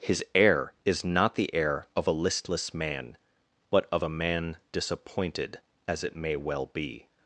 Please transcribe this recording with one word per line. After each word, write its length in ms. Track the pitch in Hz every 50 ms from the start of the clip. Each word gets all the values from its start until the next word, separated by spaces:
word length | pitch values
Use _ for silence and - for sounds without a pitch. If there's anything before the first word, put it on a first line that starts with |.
His 240 | - - 95 82 - _ _
air 400 | 92 104 107 85 71 64 - _ _ _
is 220 | 101 90 - -
not 300 | 90 90 90 101 117 -
the 180 | - 101 - -
air 320 | 82 80 76 71 71 - _ _
of 120 | 92 82
a 40 | 92
listless 640 | 82 80 82 92 - - - - 87 82 - - -
man, 440 | 82 80 78 73 67 - 120 - _ _ _ _ _ _ _ _ _ _ _
but 180 | - 98 - -
of 120 | 85 85
a 80 | 85 80
man 480 | 80 80 82 85 85 85 85 82 80 - _ _
disappointed, 880 | - 92 - - 87 - _ - - - 92 85 - - 69 - - - _ _ _ _ _
as 160 | - 85 78 -
it 120 | - -
may 220 | 82 80 80 76
well 320 | 71 71 76 71 69 67 -
be. 360 | _ 82 76 67 57 57 - _ _ _ _